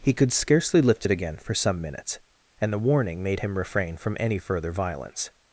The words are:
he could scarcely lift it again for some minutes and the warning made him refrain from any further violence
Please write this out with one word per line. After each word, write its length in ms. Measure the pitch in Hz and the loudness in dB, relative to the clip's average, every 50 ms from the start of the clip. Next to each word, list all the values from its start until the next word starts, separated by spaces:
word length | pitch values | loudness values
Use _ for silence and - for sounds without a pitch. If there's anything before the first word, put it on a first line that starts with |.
he 120 | - 143 127 | 2 0 4
could 200 | - 139 123 - | 4 2 2 2
scarcely 480 | - - - 151 165 - - - 175 | -2 2 4 4 4 4 4 4 6
lift 240 | 139 123 107 - | 6 6 4 4
it 80 | - 95 | 2 0
again 260 | 101 82 90 82 78 | 0 0 0 -6 -8
for 180 | - - - - | -8 -6 -6 -4
some 260 | - - 107 92 85 | 0 0 0 0 0
minutes 380 | 80 78 71 - - - - - _ _ _ _ _ _ _ _ | -4 -8 -8 -10 -10 -10 -12 -12 _ _ _ _ _ _ _ _
and 120 | 107 107 | -2 -2
the 60 | 104 104 | -2 0
warning 440 | 110 127 147 143 120 90 82 87 | 2 2 2 2 2 0 -4 -4
made 180 | 92 95 98 92 | -2 -2 -2 0
him 180 | - 101 98 95 | -2 -2 -2 -2
refrain 380 | 90 - - 104 92 82 82 | -4 -2 -2 -2 -2 -2 -8
from 200 | 85 - 107 107 - | -6 -4 -6 -2 -2
any 200 | 113 113 107 92 | -2 0 -2 -2
further 320 | - - 95 85 80 85 | -2 -2 -2 -2 -2 -4
violence 600 | 85 98 95 90 80 69 58 52 - - - - _ _ _ _ | -4 -2 -2 -2 -4 -6 -10 -12 -10 -10 -10 -10 _ _ _ _